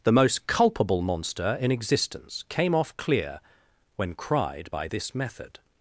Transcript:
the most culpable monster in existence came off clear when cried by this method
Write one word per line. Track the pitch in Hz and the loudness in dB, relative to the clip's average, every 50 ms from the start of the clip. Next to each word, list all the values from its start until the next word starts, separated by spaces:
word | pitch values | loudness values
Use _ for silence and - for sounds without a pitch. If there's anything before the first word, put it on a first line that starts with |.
| _ | _
the | 117 | 6
most | 113 127 135 131 - - _ | 6 8 6 6 4 0 _
culpable | - - - 240 226 - - 107 92 98 90 90 | -4 2 4 4 4 4 2 0 2 2 0 2
monster | 92 90 82 82 - - - 87 98 120 - | 0 -2 -2 -4 -8 -6 -4 -2 -2 -2 0
in | 127 123 | 0 0
existence | 131 120 110 - 143 135 - - - - - - - - - _ | 0 0 0 0 0 0 0 -4 -8 -16 -16 -14 -16 -16 -14 _
came | - - 175 180 165 | -2 -2 0 2 2
off | 160 156 - - | 2 0 -2 -6
clear | - - - 147 110 78 69 71 - _ _ _ _ _ _ _ _ _ _ _ | -10 -2 0 0 0 0 -4 -8 -12 _ _ _ _ _ _ _ _ _ _ _
when | - 98 87 82 | -4 -4 -4 -4
cried | - - - 151 143 98 69 69 73 80 - | -10 -4 -2 0 0 0 -2 -6 -10 -10 -8
by | - 76 78 | -6 -6 -6
this | 78 - - - - - | -4 -6 -6 -6 -6 -6
method | 127 135 - - - - 62 - - _ _ _ _ | -6 -6 -6 -8 -14 -16 -16 -16 -20 _ _ _ _